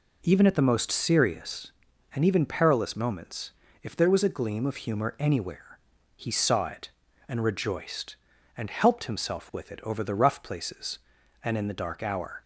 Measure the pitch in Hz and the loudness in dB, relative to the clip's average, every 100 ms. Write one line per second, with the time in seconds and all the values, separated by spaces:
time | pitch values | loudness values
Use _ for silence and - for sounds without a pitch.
0 | _ _ 170 185 196 180 135 117 - - | _ _ 2 6 6 6 2 2 -2 -4
1 | - 165 110 82 - - - _ _ _ | 2 4 4 2 -10 -12 -16 _ _ _
2 | _ 135 175 180 147 - 165 127 98 104 | _ 0 4 4 2 4 4 4 0 -4
3 | 120 92 - - - _ _ _ - - | -4 -4 -10 -14 -14 _ _ _ -12 2
4 | 175 190 196 - 113 107 135 - - 104 | 4 4 2 0 -2 -2 -4 -4 -6 -2
5 | 110 - 147 139 90 78 - - _ _ | -4 0 2 2 0 -10 -18 -20 _ _
6 | _ _ 120 - - 113 82 - - _ | _ _ -6 -4 2 2 0 -8 -18 _
7 | _ _ - 117 113 98 113 87 - - | _ _ -8 -2 0 -2 -4 -6 -8 -12
8 | - - _ _ _ - 110 - 233 233 | -14 -18 _ _ _ -12 -10 2 2 2
9 | - 101 - 85 - 92 - - 110 107 | -8 -6 -6 -8 -8 -12 -12 -12 -8 -6
10 | 104 101 135 - - 90 - - - - | -4 2 2 2 -12 -10 -10 -10 -12 -12
11 | _ _ _ _ 120 110 104 98 87 82 | _ _ _ _ -4 -2 -4 -4 -6 -6
12 | 107 98 80 - | -6 -4 -6 -12